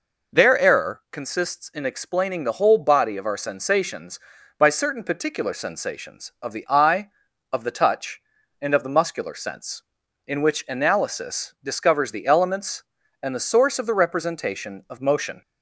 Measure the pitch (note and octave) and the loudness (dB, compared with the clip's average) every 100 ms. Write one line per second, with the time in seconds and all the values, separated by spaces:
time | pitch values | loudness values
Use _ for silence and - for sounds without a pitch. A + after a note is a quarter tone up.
0 | _ _ _ D#3 A3 C4 F#3 B2+ E2 A2 | _ _ _ 4 4 6 4 4 2 -8
1 | _ - C3+ F3+ F3 - - D3+ C3+ - | _ -12 -6 -4 -4 -8 -12 -6 -6 -8
2 | - F3+ F#3+ F3+ B2+ F#3 G#3 G#3+ D3+ C#3+ | -4 -2 -2 -2 -4 2 4 4 6 4
3 | A#2 G2 G#2 G2+ A2+ G2 - G3+ F3+ F2+ | 2 -2 -6 -6 -8 -8 0 0 0 -8
4 | F2 - - - _ _ D3 - D4 C4+ | -14 -18 -20 -20 _ _ 4 4 -4 -4
5 | G3 E3 D4+ D4+ G#2+ E2+ G2 E2 G2 C#2+ | -6 -4 -4 -4 -6 -4 -10 -6 -8 -8
6 | - G#1 - _ A#2+ G#2+ - C#3 D3+ F#3 | -14 -18 -20 _ -10 -10 0 4 4 2
7 | G#3 _ _ _ _ C3 A#2 - C#3 - | -4 _ _ _ _ -4 -4 2 2 2
8 | - - _ _ _ _ C#3+ C#3+ C3 D3 | -8 -16 _ _ _ _ 0 0 4 2
9 | E3 - F2 D2 - C2+ - - _ _ | 2 -4 -8 -8 -10 -10 -14 -14 _ _
10 | _ _ - C#3+ D3+ D3+ - B2+ D3+ G3+ | _ _ -8 2 2 0 -8 -2 2 2
11 | C#3 - D#2 - - _ C3+ - E3+ D3 | 0 -6 -8 -8 -10 _ -10 0 2 2
12 | B2+ G#2+ A#2 D#3+ F3+ G3 - - _ _ | -2 -4 2 4 4 -2 -8 -12 _ _
13 | _ _ C3+ B2+ - A3+ C4+ C4+ A3+ G3+ | _ _ -6 -6 2 4 4 0 -2 2
14 | E3+ F3 E3 E3 G#2+ G2 G#2 G2 _ A#2+ | 2 0 -4 -4 -4 -4 -10 -14 _ -4
15 | C3+ D3 - - _ _ | 0 0 -2 -10 _ _